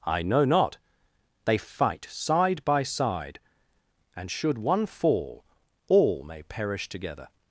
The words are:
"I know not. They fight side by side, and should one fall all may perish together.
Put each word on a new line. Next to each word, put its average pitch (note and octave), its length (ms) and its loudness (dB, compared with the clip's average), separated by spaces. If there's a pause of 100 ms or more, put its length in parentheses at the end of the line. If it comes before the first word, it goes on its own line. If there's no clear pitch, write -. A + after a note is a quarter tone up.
"I E2 180 0
know A#2+ 220 4
not. D3+ 340 2 (640)
They A2 140 2
fight - 500 -2
side F3+ 560 0
by C#3+ 160 2
side, F#2+ 580 -4 (760)
and G2+ 160 -10
should D3 260 -2
one F3 300 0
fall D#2 580 0 (420)
all A#2 360 4
may D#2+ 180 -14
perish G2+ 480 -6
together. E2 380 -10 (240)